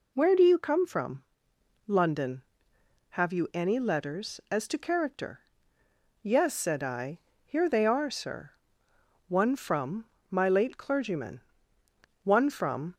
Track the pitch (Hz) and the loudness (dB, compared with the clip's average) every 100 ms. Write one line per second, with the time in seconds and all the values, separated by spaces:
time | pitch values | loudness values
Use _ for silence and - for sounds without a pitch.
0 | _ 254 330 381 349 349 - 311 370 165 | _ 0 4 8 8 6 4 0 0 -2
1 | 127 135 _ _ _ _ _ _ - 196 | -4 -10 _ _ _ _ _ _ 0 2
2 | 170 151 131 127 _ _ _ _ _ _ | 2 2 -4 -6 _ _ _ _ _ _
3 | _ - 175 180 156 170 175 240 233 156 | _ -2 -2 0 -2 -2 -2 0 0 -2
4 | 143 160 220 - _ 208 - 311 - 349 | -2 -8 -10 -14 _ -4 -4 -6 -2 -2
5 | 294 - - - _ _ _ _ _ _ | -2 -6 -12 -12 _ _ _ _ _ _
6 | _ _ 202 254 339 - 175 147 139 120 | _ _ 0 2 2 -2 -4 -2 -4 -6
7 | 131 165 _ _ _ 302 349 226 214 254 | -8 -10 _ _ _ -2 2 2 2 0
8 | 294 - - - 147 _ _ _ _ _ | -2 -6 -10 -12 -14 _ _ _ _ _
9 | _ _ _ 180 226 269 - 156 131 214 | _ _ _ 0 0 -2 -2 -2 -2 -8
10 | - _ _ 185 190 190 254 - - 277 | -12 _ _ 0 2 4 2 -4 -4 -2
11 | 226 160 117 123 _ _ _ _ _ _ | -2 -6 -6 -12 _ _ _ _ _ _
12 | _ _ 196 214 277 - 165 123 160 | _ _ 2 2 2 -2 -4 -4 -6